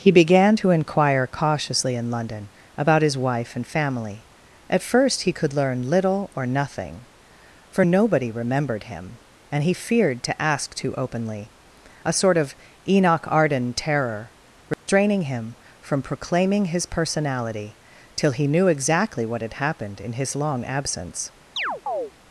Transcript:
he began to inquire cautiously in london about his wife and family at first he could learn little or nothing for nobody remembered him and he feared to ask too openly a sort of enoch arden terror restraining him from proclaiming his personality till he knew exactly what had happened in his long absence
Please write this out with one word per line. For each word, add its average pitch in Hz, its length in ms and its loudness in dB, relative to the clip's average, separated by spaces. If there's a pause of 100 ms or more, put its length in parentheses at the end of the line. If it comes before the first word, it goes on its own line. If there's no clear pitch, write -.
he - 80 8
began 185 480 6
to 190 160 2
inquire 147 560 2
cautiously 139 680 -2
in 117 120 -4
london 113 420 -6 (260)
about 156 260 4
his 143 140 0
wife 123 400 -2
and 123 100 -6
family 120 580 -6 (440)
at 185 120 2
first - 420 2
he 175 100 0
could 143 200 -2
learn 131 380 -2
little 190 460 0
or 131 100 -4
nothing 123 600 -4 (640)
for 190 160 2
nobody 175 480 4
remembered 120 520 -2
him 95 340 -14 (340)
and 143 140 0
he 180 80 2
feared 170 520 2
to - 180 -4
ask 147 320 -2
too - 220 -6
openly 113 540 -6 (540)
a 165 80 0
sort 180 260 4
of 139 180 0 (320)
enoch 180 400 4
arden 143 460 2
terror 120 580 -4 (360)
restraining 196 600 0
him 117 240 -6 (260)
from 139 220 -4
proclaiming 190 640 0
his 170 220 -4
personality 123 880 -4 (380)
till 151 160 2
he 143 160 0
knew 170 180 4
exactly 156 640 0
what 117 140 -4
had 113 120 -8
happened 110 460 -6
in 117 140 -8
his 131 200 -6
long 143 320 -4
absence 131 680 -8 (960)